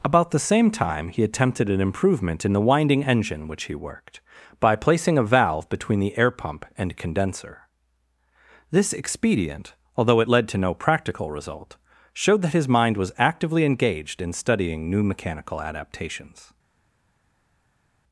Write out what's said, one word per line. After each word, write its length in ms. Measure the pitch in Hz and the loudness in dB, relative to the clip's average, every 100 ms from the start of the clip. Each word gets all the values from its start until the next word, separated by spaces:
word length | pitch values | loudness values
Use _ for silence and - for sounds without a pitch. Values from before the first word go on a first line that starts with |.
About 280 | 165 170 170 | 4 2 4
the 80 | 147 | -2
same 320 | - 214 226 | 2 4 4
time 380 | 220 85 156 80 | 2 -2 -2 -4
he 140 | - | -2
attempted 460 | 107 - 127 123 107 | -2 2 0 0 0
an 100 | 95 | 2
improvement 640 | 95 - 190 151 90 82 | 0 2 0 2 -2 -2
in 100 | 101 | 0
the 140 | 98 110 | 2 4
winding 360 | 143 151 139 | 2 2 0
engine 440 | 139 120 101 78 78 | 2 0 0 -8 -10
which 180 | 78 | -12
he 100 | - | -10
worked, 440 | 73 73 71 - - _ - - _ | -10 -10 -14 -20 -20 _ -20 -20 _
by 160 | 110 | 2
placing 440 | 107 - 170 185 151 | 4 2 2 2 2
a 40 | |
valve 460 | 107 127 98 78 - | 4 4 4 0 -6
between 300 | 98 - 104 | -8 -2 0
the 180 | 101 - | 0 2
air 140 | 123 | 0
pump 340 | - - 73 - | 0 -10 -10 -14
and 220 | - 92 - | -8 -8 -6
condenser. 720 | 87 82 98 92 - - _ _ _ _ _ _ _ _ _ - _ | -6 -2 -2 -6 -16 -20 _ _ _ _ _ _ _ _ _ -20 _
This 220 | 170 202 | 0 0
expedient, 840 | - - - 226 156 80 71 - _ _ | -4 -8 -2 0 2 0 -6 -14 _ _
although 240 | - 117 117 | 0 4 4
it 100 | 113 | 4
led 200 | 120 110 | 2 2
to 80 | 101 | -2
no 160 | 92 | -2
practical 580 | 85 - 156 - - 80 | 0 0 0 -4 -8 -8
result, 440 | 73 76 76 - - _ _ _ | -8 -10 -14 -16 -20 _ _ _
showed 300 | - - 208 | -2 2 2
that 100 | 175 | 2
his 160 | 170 131 | 0 2
mind 260 | 120 117 | 2 4
was 160 | 101 92 - | 0 -2 2
actively 480 | 131 165 165 165 | 0 2 -2 0
engaged 560 | 151 123 120 78 76 - | 2 2 0 -2 -10 -8
in 100 | 87 | -8
studying 580 | 85 - 110 87 78 80 | -4 0 0 0 -2 -2
new 140 | 98 | 0
mechanical 580 | 104 92 90 78 - 78 | 0 -2 -8 -10 -10 -8
adaptations. 920 | 78 78 69 - 80 - - - - _ _ _ _ _ _ _ _ _ _ _ _ _ _ _ _ | -8 -10 -12 -10 -10 -10 -16 -20 -20 _ _ _ _ _ _ _ _ _ _ _ _ _ _ _ _